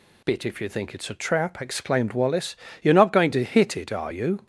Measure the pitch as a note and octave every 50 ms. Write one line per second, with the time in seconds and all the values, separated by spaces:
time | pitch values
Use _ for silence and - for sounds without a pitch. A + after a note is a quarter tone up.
0 | _ _ _ _ _ - A#2 - - A#2+ - - A2 G2 - A2 G2+ - - G2
1 | - - - _ - - E3+ D#3+ D#3+ F3 _ - C3 - - - - - C#3 B2+
2 | A#2+ G#2 G#2+ B2 B2+ C3 D#3 F3+ - - - _ - - - - - D3+ D#3 F#3
3 | G#3+ F#3 - F#3+ F3 D3+ C3 C3 A#2+ - - A3+ F#3+ - - F#2+ E2 - - E2+
4 | D#2+ D2+ E2 F2+ A2+ D#3+ G3 G3+ _